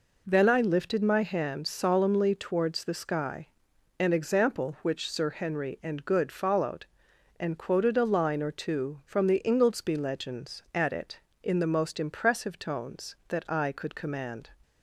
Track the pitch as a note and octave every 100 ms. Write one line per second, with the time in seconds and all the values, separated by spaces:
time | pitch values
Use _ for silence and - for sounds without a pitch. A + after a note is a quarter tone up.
0 | _ _ - F#3+ G3+ B3 A3 F3 - A3
1 | G#3 G#3+ G#3 F3+ D3 C#3 D#3 - F#3 F#3
2 | G3 G3+ G3 G3 - E3+ E3 - - E3+
3 | - E3+ C3+ C#3+ D#3 _ _ _ _ _
4 | F3+ E3+ D3+ G3 A#3 - C3+ D3 E3+ D#3
5 | - - D3+ - E3+ D3+ C#3 - D#3+ D3
6 | - F#3+ C#3+ - F#3+ G3 B2+ - - _
7 | _ _ _ _ E3+ E3 - F#3 A#3 A#3
8 | A#3 F#3+ D#3+ D3+ D3 - - D3+ C3 D3
9 | _ G3+ F#3+ F#3+ - B3 A#3+ A3 - D#3
10 | C#3 C3+ - A#2+ C3 - _ E3+ D#3 E2
11 | - - _ _ - F3+ E3 D#3+ D#3+ -
12 | D3+ - A3+ A#3 G3+ F3 - C3+ B2 B2+
13 | - - _ E3+ - D#3+ C#3+ C#3 D3+ -
14 | D#3 C#3+ B2 A2+ - - _ _